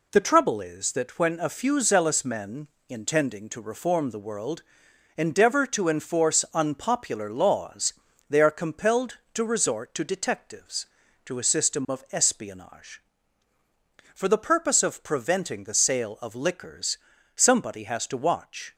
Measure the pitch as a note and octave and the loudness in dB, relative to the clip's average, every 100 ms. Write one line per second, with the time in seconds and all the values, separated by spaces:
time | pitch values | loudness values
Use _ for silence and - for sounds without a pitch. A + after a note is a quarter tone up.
0 | _ G3+ F#3+ D#4+ B3 A2 F2+ F2+ - - | _ 2 6 4 4 -2 -6 -8 -4 -4
1 | B2 - E3 E3 D#3+ - C4 C#4+ A3+ G3 | -4 0 0 0 -4 -2 -2 0 4 4
2 | D#3+ D3 C3 A2+ G2+ B2+ D3+ _ _ A#2+ | 4 0 -2 -6 -8 -10 -14 _ _ -8
3 | G#2+ D#3 C3+ G#2 G#2+ B2 G#2+ G#2+ E3+ F3 | 0 0 0 -6 -12 -12 -12 -6 -2 0
4 | C#3 G#2+ G#2 G#2 A#2 E3 _ _ _ _ | -2 -6 -8 -8 -8 -8 _ _ _ _
5 | _ - E3 D3+ A#3 C#4+ C4+ - F3 D#3 | _ -2 0 4 4 4 0 0 0 0
6 | - E3+ D#3+ - - E3 D3+ C#3+ - A#3+ | 0 2 2 2 0 -2 -2 -2 -2 -2
7 | - A2 G#2 A#2 G3 A#2 E2 - - _ | -2 -6 -6 2 2 2 -2 -6 -6 _
8 | _ _ _ C#3+ D3+ - E3 - G#3+ A#3+ | _ _ _ 6 6 4 -8 0 0 2
9 | B3+ - _ - A3+ A3+ - A2 B2 - | -2 -12 _ -6 -2 0 0 -2 -6 -8
10 | D3+ F#3 - A3+ _ - _ - - _ | -6 -4 -2 -4 _ -20 _ -10 -10 _
11 | _ _ - B2 A2+ D#3+ - D3 C3 C3 | _ _ -10 -4 0 0 0 -2 -4 -6
12 | - F3 - - G2+ F#2 F2 D#2 - - | -6 0 0 0 -12 -14 -20 -20 -20 -20
13 | _ _ _ _ _ _ _ _ _ _ | _ _ _ _ _ _ _ _ _ _
14 | _ - F#3+ G#3+ - E4 D#4+ - F3 - | _ -6 0 0 2 0 4 2 2 -4
15 | - D3 A2+ F#3+ E3+ G#2 G2 G2+ - B2+ | -4 -4 0 -2 -2 -8 -2 0 2 0
16 | A2 G#2+ A#2 A2+ D#3 F3+ E3+ - - - | -2 -8 -10 -4 -4 -4 -16 -8 -8 -8
17 | _ _ _ - - B3 A2+ G#2+ G#2+ A#2 | _ _ _ 2 4 4 0 -10 -6 -6
18 | - B2+ D#3 A2+ - - - | -4 -2 0 0 -4 -14 -14